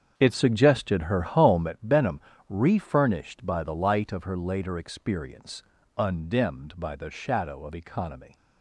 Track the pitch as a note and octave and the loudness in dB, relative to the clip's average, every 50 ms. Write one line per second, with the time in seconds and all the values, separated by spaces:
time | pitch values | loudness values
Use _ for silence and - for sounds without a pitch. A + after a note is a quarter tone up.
0 | _ _ _ _ C3 B2+ - - - B2+ A2+ G#2 B2+ D3 C3+ - - - G2+ F2+ | _ _ _ _ 4 4 4 4 2 2 4 6 6 6 6 4 0 -2 -2 -2
1 | D#2 E2 G2+ F2+ E2+ - - E3 D#3+ B2 F#2 E2+ E2 E2 E2 _ - G#2+ C#3 D3+ | 0 0 -2 -2 -2 0 4 6 6 6 6 4 0 -4 -6 _ 0 2 2 2
2 | C3+ F#2+ D#2 D2 _ - _ _ _ _ G#2 F#2+ A#2+ E3+ G#3+ G3+ - - - D3 | 4 0 -4 -6 _ -20 _ _ _ _ -2 2 2 2 2 2 0 0 0 2
3 | C#3+ B2+ G2 D#2 - - - - - - F2+ E2+ D#2 D#2 D#2+ E2 F#2 G2 G#2 G#2 | 2 2 0 -2 -6 -12 -18 -10 -6 -4 -4 -4 -4 -4 -4 -2 0 2 2 0
4 | G#2 - G#2 F2+ - F#2+ F#2 F2+ F2 F2+ F#2+ G2 F#2 F#2 F2 E2+ E2+ - - - | -2 -4 -8 -8 -6 -6 -6 -4 -4 -4 -4 -4 -4 -6 -6 -8 -8 -12 -16 -8
5 | _ A2+ G2 E2+ C#2+ B1+ A#1 - - - - - _ _ _ _ _ _ _ - | _ -4 -4 -4 -6 -10 -14 -20 -18 -18 -18 -18 _ _ _ _ _ _ _ -4
6 | G#2+ G2 F2+ E2 D#2 E2 G#2+ B2 B2 F2+ C#2 B1+ C#2 D2+ E2 F2+ E2 D#2 D2 C#2+ | -2 -2 -2 -4 -6 -2 0 0 0 0 -2 -8 -14 -16 -10 -10 -8 -8 -8 -10
7 | D#2 D#2 - - - - B2+ A2 F2+ D2+ C#2 C2+ D2 D2 D#2+ E2+ E2+ - - - | -12 -12 -12 -12 -6 -4 -4 -4 -4 -6 -10 -12 -12 -12 -12 -14 -14 -10 -10 -8
8 | F2+ D#2+ C#2 C2 A#1 - _ _ _ _ _ _ | -8 -8 -10 -16 -20 -20 _ _ _ _ _ _